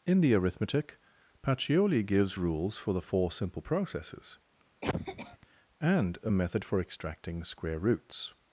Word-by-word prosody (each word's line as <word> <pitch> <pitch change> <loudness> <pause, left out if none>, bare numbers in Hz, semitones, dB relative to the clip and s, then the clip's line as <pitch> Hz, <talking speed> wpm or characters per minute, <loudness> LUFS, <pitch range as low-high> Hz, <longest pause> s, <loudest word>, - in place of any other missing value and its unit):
In 180 +1 +5
the 140 -8 +7
arithmetic 105 +9 +1 0.5
Pacioli 140 - +4
gives 100 -1 +2
rules 85 +3 -1
for 100 - -1
the 90 - -1
four 90 -3 +1
simple 95 0 -5
processes, 175 +4 -4 1.4
and 155 - +3
a 110 - 0
method 90 -3 +1
for 100 - 0
extracting 85 -1 -6
square 80 -2 -4
roots. - - -1
100 Hz, 125 wpm, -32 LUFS, 90-145 Hz, 1.4 s, the